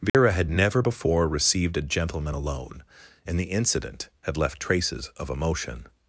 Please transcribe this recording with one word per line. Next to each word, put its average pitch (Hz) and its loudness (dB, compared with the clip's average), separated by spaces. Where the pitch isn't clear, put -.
Vera 131 6
had 85 0
never 95 2
before 85 2
received 85 0
a 82 0
gentleman 76 -2
alone, 71 -6
and 87 -2
the 90 -4
incident - -2
had 76 -4
left 76 -2
traces - -2
of 71 -8
emotion. 65 -4